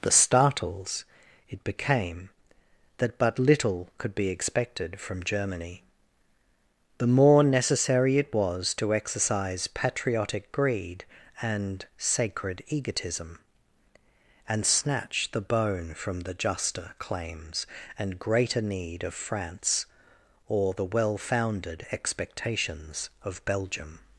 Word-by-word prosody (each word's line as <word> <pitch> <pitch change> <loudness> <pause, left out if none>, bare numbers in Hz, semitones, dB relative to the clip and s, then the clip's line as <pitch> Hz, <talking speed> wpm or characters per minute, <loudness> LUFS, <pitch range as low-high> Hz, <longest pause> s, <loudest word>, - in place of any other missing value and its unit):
The - - -1
startles 125 -8 +6 0.4
it - - -13
became 95 -10 -1 0.7
that 120 -1 -1
but 120 0 +2
little 125 -10 +3
could 100 - -6
be 100 -1 0
expected 120 +7 -2
from 90 -1 -8
Germany, 90 -2 -4 1.1
the 120 - -1
more 140 +4 +9
necessary 130 -1 +4
it 145 -2 +1
was 90 -4 +1
to 110 0 0
exercise 95 -3 0
patriotic 115 -5 -2
greed 115 - -1 0.4
and 100 -4 -3
"sacred 95 -2 -1
egotism" 85 - -4 1.1
and 110 -1 -1
snatch 140 +5 +2
the 115 - -2
bone 100 -6 -1
from 90 +3 -6
the 90 +1 -8
juster - - -2
claims 80 -1 -6 0.3
and 95 -3 -5
greater 120 +2 +2
need 90 -5 -6
of - - -6
France - - -1 0.6
or 100 -3 +1
the 95 +1 -4
well 105 +1 0
founded 105 -9 -2
expectations 80 - -4
of 95 -1 -9
Belgium. 95 -5 -4
100 Hz, 110 wpm, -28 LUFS, 90-120 Hz, 1.1 s, more